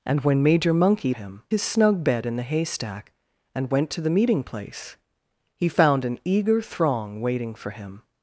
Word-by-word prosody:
And 140 +3 0
when 140 -1 +3
Major 165 +2 +4
Monkey 175 -5 +3
him 100 -4 -8
his 215 -2 -1
snug 210 -6 +3
bed 120 -5 0
in 120 0 -3
the 125 - -3
haystack 125 -8 -5 0.4
and 130 0 -4
went 140 +2 +1
to 170 - -4
the 160 - -1
meeting 205 - +2
place 105 -4 -11 0.7
he - - +3
found 145 -5 +4
an 120 -1 -4
eager 210 +4 +2
throng 115 - -3
waiting 125 -2 -3
for 100 - -10
him. 100 0 -14
140 Hz, 180 wpm, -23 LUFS, 115-170 Hz, 0.7 s, Major